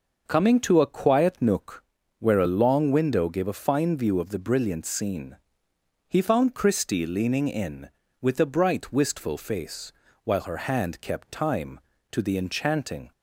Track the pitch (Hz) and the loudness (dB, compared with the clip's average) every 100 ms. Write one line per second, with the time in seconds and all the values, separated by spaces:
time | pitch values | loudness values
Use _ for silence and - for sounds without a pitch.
0 | _ _ - 156 214 247 - 170 143 - | _ _ -2 2 4 2 4 4 4 2
1 | 147 135 175 - 117 95 - - _ _ | 4 4 4 2 2 2 -2 -20 _ _
2 | _ _ 110 101 87 92 120 139 151 139 | _ _ 2 4 4 4 2 2 2 2
3 | 160 107 85 95 95 101 - 143 170 156 | 2 0 0 -2 -4 -2 -2 0 0 0
4 | 113 92 87 98 101 131 113 82 - - | 0 0 -2 -6 0 0 0 -4 -6 -6
5 | 104 90 67 69 _ _ _ _ _ _ | -4 -6 -10 -16 _ _ _ _ _ _
6 | _ 185 190 226 254 - 202 190 - 92 | _ 0 2 2 2 2 0 0 -4 -2
7 | 80 92 117 131 143 107 90 69 69 _ | -2 -2 0 0 -2 -4 -6 -8 -16 _
8 | _ _ 127 127 151 147 185 - - 123 | _ _ -4 0 0 2 0 0 -2 0
9 | 143 - - 73 - 101 73 - - _ | 0 -2 -6 -8 -6 -8 -6 -12 -16 _
10 | _ _ - 98 95 82 - 131 87 - | _ _ -2 -2 -2 -6 -2 -2 -2 -6
11 | - 82 _ - 156 110 69 65 _ _ | -8 -8 _ -6 -2 -2 -6 -14 _ _
12 | _ - 101 95 92 - 147 156 - 73 | _ -4 -2 -2 -4 -4 -2 -4 -6 -12
13 | 64 _ | -12 _